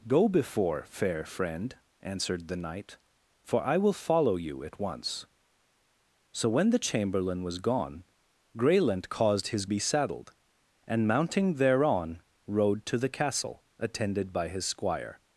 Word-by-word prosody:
"Go 140 Hz, -, +6 dB
before, 180 Hz, -, +1 dB
fair 80 Hz, -, -3 dB
friend," 85 Hz, -4 st, -5 dB, 0.3 s
answered 90 Hz, -3 st, -4 dB
the 90 Hz, -, -5 dB
knight, 90 Hz, +3 st, -9 dB, 0.5 s
"for -, -, 0 dB
I -, -, +2 dB
will 205 Hz, +2 st, +4 dB
follow 165 Hz, -, +3 dB
you 80 Hz, -6 st, -7 dB
at -, -, -13 dB
once." -, -, -4 dB, 1.1 s
So 115 Hz, -, +1 dB
when 175 Hz, -, +4 dB
the 245 Hz, +1 st, +4 dB
chamberlain 95 Hz, -, -1 dB
was 90 Hz, 0 st, -5 dB
gone 80 Hz, -1 st, -2 dB, 0.5 s
Graelent 120 Hz, -, +4 dB
caused 105 Hz, -4 st, +2 dB
his 105 Hz, -4 st, -2 dB
be 100 Hz, +1 st, -1 dB
saddled, 140 Hz, +6 st, 0 dB, 0.5 s
and 115 Hz, -1 st, +1 dB
mounting 170 Hz, -, +2 dB
thereon, 130 Hz, -, +3 dB, 0.3 s
rode 105 Hz, +1 st, +1 dB
to 125 Hz, -, 0 dB
the 135 Hz, +3 st, 0 dB
castle, 140 Hz, -3 st, -2 dB, 0.2 s
attended 100 Hz, -2 st, -2 dB
by 85 Hz, -2 st, -2 dB
his 95 Hz, +1 st, -5 dB
squire. -, -, -3 dB
105 Hz, 140 wpm, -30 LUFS, 90-135 Hz, 1.1 s, Go